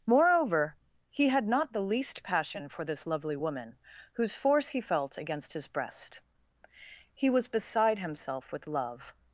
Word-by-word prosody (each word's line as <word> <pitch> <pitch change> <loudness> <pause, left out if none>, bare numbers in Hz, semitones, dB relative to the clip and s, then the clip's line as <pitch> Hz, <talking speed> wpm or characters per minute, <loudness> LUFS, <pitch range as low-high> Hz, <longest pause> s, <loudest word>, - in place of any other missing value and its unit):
Moreover, 245 - +5 0.3
he 285 -1 +3
had 265 -4 +2
not 265 +6 +1
the 210 - -1
least 220 +7 0
passion 160 -5 -2
for 165 - -8
this 155 -3 -4
lovely 155 -2 -3
woman 130 -6 -6 0.4
whose 230 -3 0
force 285 +1 +4
he 260 -4 -3
felt 140 -9 -2
against 150 -2 -5
his 155 -4 -2
breast. - - -3 0.9
He 270 -1 +2
was 255 -2 +3
beside 220 -1 +2
himself 145 -6 -2
with - - -9
love. 130 -5 -5
195 Hz, 155 wpm, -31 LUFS, -, 0.9 s, Moreover